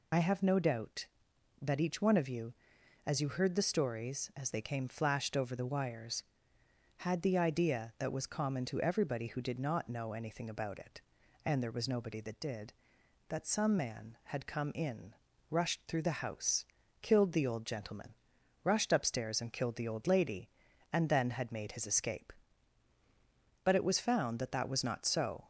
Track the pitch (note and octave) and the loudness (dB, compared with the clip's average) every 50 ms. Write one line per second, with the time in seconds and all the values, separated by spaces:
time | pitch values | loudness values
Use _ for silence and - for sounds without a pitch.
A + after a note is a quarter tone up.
0 | _ _ D#3+ E3+ E3 F3+ G3 F#3 G3 F#3+ F#3+ F#3+ D#3+ D#3 B2+ A2+ G#2+ - _ - | _ _ 2 2 4 4 2 4 4 4 4 6 4 4 2 2 -4 -6 _ -10
1 | - - _ _ _ _ _ _ _ _ _ _ C#3 C3+ C#3 C3+ D#3+ D#3 - - | -12 -12 _ _ _ _ _ _ _ _ _ _ -4 -2 0 2 0 0 0 2
2 | G3+ G#3+ A3 F3+ C3+ C3 B2+ A#2 A2+ A#2 - _ _ _ _ _ _ - _ _ | 4 6 6 6 4 2 -4 -4 -6 -6 -10 _ _ _ _ _ _ -20 _ _
3 | _ - D3 B2+ D3 C#3 - E3 F#3+ F#3+ F3 G3+ G3 - - E3 C#3+ B2 A#2 A2 | _ -2 0 0 0 -2 2 2 2 2 4 2 0 2 2 2 2 2 0 -4
4 | A#2 B2 C#3 - - - _ C#3+ C3+ - - A2 A2 - D3+ C3+ C3 B2 - - | -6 -6 -6 -6 -8 -10 _ -8 -6 -4 -4 -4 -2 -2 -2 -2 -2 -4 -2 0
5 | D#3 C#3+ C#3 C#3+ - - - C#3+ C3 A#2+ B2+ A#2+ B2+ B2+ C#3+ C#3+ C3+ B2 A2+ A2+ | 2 2 2 2 0 0 0 0 0 0 -2 -4 -4 -2 -2 -2 -2 -4 -6 -10
6 | A2+ A#2 - - - _ _ _ _ _ _ _ _ _ _ _ _ _ _ _ | -10 -8 -8 -8 -8 _ _ _ _ _ _ _ _ _ _ _ _ _ _ _
7 | - F3+ F#3 F3 E3 G3 F#3 F3+ F3 E3 D3+ E3+ F3 D#3+ C3 A2+ A2 A2+ - _ | -2 -2 0 2 2 2 4 4 4 2 2 4 2 2 2 0 -2 -6 -6 _
8 | C3+ B2+ C#3 C3+ - - - - D3 C3+ C3+ C3 B2 - - - - E3 F#3 - | -2 -2 -2 -2 -4 -4 -4 -2 -2 0 0 -2 -2 -2 -2 0 0 2 2 2
9 | G3+ C#3+ B2 A2+ A#2 A2+ - C3 B2 C3+ B2 B2+ C3 C#3+ E3 F3 - - B2 A#2 | 0 0 0 -4 -4 -4 -6 -4 -4 -2 -4 -2 -2 0 0 -2 -2 -4 -6 -4
10 | A2+ A2 G#2+ A2+ A2+ A2 - - A#2 A2 G#2 A2 A2 G#2 - - - - _ - | -4 -4 -6 -6 -6 -8 -8 -8 -10 -8 -6 -6 -6 -6 -6 -10 -12 -16 _ -20
11 | _ _ _ _ _ _ _ _ _ - D3+ C3+ A#2+ A2+ A#2 B2 A2+ C3 C3 A#2+ | _ _ _ _ _ _ _ _ _ 0 0 2 0 0 -2 -2 -2 0 -2 -2
12 | A2+ A2+ A2 A2 A2 A2 A2 _ - D3+ A#2+ G#2+ G#2 G#2+ - _ _ _ _ _ | -2 -4 -8 -6 -8 -8 -8 _ -6 -6 -6 -6 -8 -12 -14 _ _ _ _ _
13 | _ _ _ _ _ _ D#3+ D#3 - - - G#3+ G#3+ G#3+ G#3+ F#3 C#3 A#2 A2 A2 | _ _ _ _ _ _ -6 -6 -4 -2 0 2 4 4 4 4 2 0 -4 -10
14 | G#2+ A2+ A#2 _ _ - - C#3 - - - D3+ D3 D3 - - D#3+ C#3+ A2+ G#2+ | -12 -14 -16 _ _ -6 -6 -6 -6 -4 -4 -2 -2 -2 -2 -2 -2 -2 -4 -6
15 | - G2+ - _ _ _ _ _ _ _ D3 E3 F3 - - - _ - - D#3+ | -12 -16 -18 _ _ _ _ _ _ _ 0 0 0 0 -4 -6 _ -4 -4 0
16 | D#3 E3+ D3 - - A2 D2+ - - - - - - _ _ _ _ _ _ _ | 0 0 -2 0 -4 -6 -6 -4 -2 -2 -2 -2 -4 _ _ _ _ _ _ _
17 | - - A3 G#3 G3+ F3+ D#3 E3+ C#3 B2+ A#2 A2+ A2+ - A#2 G#2+ G2 - G#2 G2+ | 2 6 6 6 6 6 4 2 2 2 0 -2 -4 -4 -4 -4 -4 -8 -10 -10
18 | - - - _ _ _ _ _ _ _ _ _ _ F3+ G#3 G#3+ - - E3+ D3 | -10 -12 -18 _ _ _ _ _ _ _ _ _ _ 2 2 2 4 4 2 2
19 | - - - B2+ A2+ A2 A2 - A#2 A#2 - - C3 A#2+ A2+ - A#2 A2+ A2 A2 | 2 0 -2 -2 -2 -2 -4 -4 -4 -6 -4 -2 -2 -2 0 -2 -4 -2 -4 -2
20 | - F3 F#3 F#3+ E3+ C3+ G#2+ F2+ F#2+ _ _ _ _ _ _ _ _ _ - E3 | 2 4 4 4 4 2 -2 -8 -10 _ _ _ _ _ _ _ _ _ 2 2
21 | E3 C#3+ D#3 C3+ B2 B2 A#2 B2+ B2+ A2+ A#2 A2 G#2 G2+ - A2+ - G#2 - - | 4 4 4 4 4 2 0 -2 -4 -4 -4 -6 -6 -6 -6 -8 -4 0 -2 0
22 | - B2 G2 - - - - - _ _ _ _ _ _ _ _ _ _ _ _ | 0 -2 -4 -4 -10 -16 -20 -20 _ _ _ _ _ _ _ _ _ _ _ _
23 | _ _ _ _ _ _ _ _ _ _ _ _ _ F#3+ F#3+ - - F#3 F#3+ - | _ _ _ _ _ _ _ _ _ _ _ _ _ 4 4 4 4 2 0 0
24 | - - B3 A3+ C#3+ A#2 A#2 A#2 B2+ - - C3 A#2+ - C3+ C3+ - B2 A2 - | 2 2 2 2 2 0 -2 -2 -4 -2 -2 -4 -2 -2 -2 -2 -2 -2 -4 -2
25 | - - - E3 C#3 G#2 E2+ - - | -2 -2 0 0 0 -2 -4 -6 -10